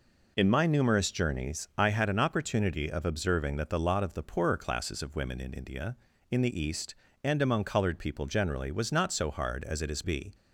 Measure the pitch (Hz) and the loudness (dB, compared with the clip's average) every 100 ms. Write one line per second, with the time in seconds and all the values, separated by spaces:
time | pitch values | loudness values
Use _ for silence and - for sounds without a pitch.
0 | _ _ _ - 98 123 165 147 127 107 | _ _ _ 2 4 6 4 4 6 6
1 | 98 - 82 65 65 78 - - 104 104 | 4 0 0 0 -4 -6 -8 2 2 4
2 | 107 98 151 170 - 113 101 78 71 80 | 2 2 2 0 -2 0 0 0 -2 0
3 | 85 78 92 87 73 73 71 85 85 95 | -2 0 2 2 2 -2 0 0 2 2
4 | 95 - - - 170 92 - 60 - - | 0 -6 -6 0 0 0 -2 -4 -4 -8
5 | 73 76 65 64 65 67 64 65 92 127 | -6 -4 -4 -4 -8 -8 -10 -6 -6 -8
6 | _ _ _ 123 123 - 76 80 - - | _ _ _ 0 0 0 -2 -4 -8 -16
7 | _ _ 135 151 135 113 101 110 95 80 | _ _ -2 0 2 2 2 2 2 0
8 | 78 - 69 107 92 67 67 85 117 151 | -6 -4 -2 0 0 -2 -4 -4 -2 -2
9 | 185 - 78 76 64 64 - 78 76 76 | -2 -2 -2 -2 -4 -4 -6 -4 -4 -4
10 | - 73 80 - _ | -4 -4 -6 -16 _